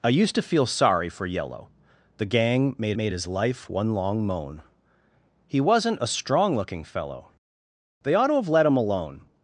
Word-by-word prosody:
I 115 - +3
used 190 - +4
to 225 - +3
feel 170 -10 +2
sorry 85 -6 +2
for 90 +2 -7
"Yellow," 90 0 -7 0.5
The 110 - -3
gang 120 +5 +2
made 105 -1 -2
made 110 -3 -2
his 90 -1 -5
life 115 +8 -3
one 105 +3 -2
long 100 +2 -2
moan. 80 -5 -6 0.8
He 140 - -1
wasn't 225 +8 +3
a - - -1
strong - - +1
looking - - -5
fellow, - - -9 0.7
They - - +1
ought - - +5
to 300 - +2
have 270 -7 0
let 160 0 +5
him 140 -3 +5
alone. 95 - -3
110 Hz, 185 wpm, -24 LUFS, 95-140 Hz, 0.8 s, ought